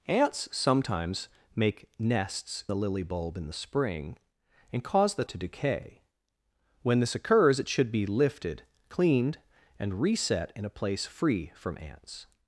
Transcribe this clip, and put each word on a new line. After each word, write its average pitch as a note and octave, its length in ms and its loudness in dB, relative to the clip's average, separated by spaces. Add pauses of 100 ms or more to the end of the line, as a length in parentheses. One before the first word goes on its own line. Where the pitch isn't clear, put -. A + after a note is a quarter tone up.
Ants B3+ 440 0
sometimes G#2 760 0 (280)
make G#2+ 340 0 (100)
nests A2 680 -2
the G2+ 60 -2
Lily G2 280 -2
bulb E2+ 340 -6
in E2 100 -8
the D2 60 -10
spring, F#2 640 -4 (540)
and B2 120 -4
cause G3+ 320 2
the B2 140 -2
to F#2+ 100 -10
decay. - 640 -4 (800)
When A#2+ 160 4
this A#2+ 160 0
occurs D3 440 4
it - 100 -4
should B2 220 2
be G#2+ 160 2
lifted, G2+ 560 -2 (260)
cleaned, D3 500 2 (400)
and G2+ 220 -2
reset B2 540 0
in G2+ 100 -8
a G#2 100 -8
place G2 320 -4
free G2+ 480 0
from - 240 -8
ants. - 480 -16 (200)